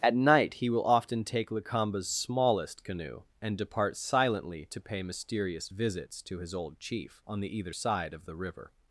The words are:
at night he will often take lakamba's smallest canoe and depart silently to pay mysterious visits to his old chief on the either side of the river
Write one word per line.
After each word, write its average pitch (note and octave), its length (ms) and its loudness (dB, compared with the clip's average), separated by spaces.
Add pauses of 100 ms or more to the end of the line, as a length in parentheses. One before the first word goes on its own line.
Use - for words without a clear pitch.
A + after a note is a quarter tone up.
at A#2+ 120 4
night C3+ 400 6
he B2 140 0
will A#2 140 2
often A#2 400 4
take A2+ 280 -2
lakamba's G#2+ 560 0
smallest B2 760 0
canoe D#2+ 380 -6 (180)
and G#2+ 160 -2
depart G2+ 400 0
silently G2 760 2
to G#2+ 100 -8
pay G2 220 -6
mysterious F2+ 680 -4
visits F#2+ 560 -4
to F2+ 160 -8
his F2 160 -8
old D#2 240 -6
chief - 480 -8
on G#3 140 -4
the - 160 -4
either F3+ 160 -4
side G2 420 -2
of D#2 140 -14
the E2 80 -10
river F2 380 -10 (180)